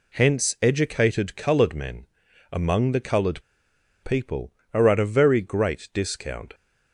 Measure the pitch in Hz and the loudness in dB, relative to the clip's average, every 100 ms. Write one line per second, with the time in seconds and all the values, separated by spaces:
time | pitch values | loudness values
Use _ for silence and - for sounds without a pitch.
0 | _ - 131 139 - - 117 139 151 - | _ 2 2 2 -4 0 0 2 -4 0
1 | 117 110 101 - - 151 101 76 67 60 | 0 0 -6 -6 0 2 2 0 -10 -12
2 | - _ _ _ _ 87 85 92 127 127 | -18 _ _ _ _ -4 0 0 0 -2
3 | - 107 92 80 _ _ _ _ _ _ | -2 -2 0 -4 _ _ _ _ _ _
4 | - 131 - 69 60 _ _ 107 117 101 | -6 -6 -4 -10 -10 _ _ 2 4 4
5 | 104 117 147 127 92 98 104 73 - 101 | 0 4 4 4 0 -2 -2 -4 -6 -6
6 | 95 - - 60 55 - _ _ _ | -4 -6 -10 -10 -14 -20 _ _ _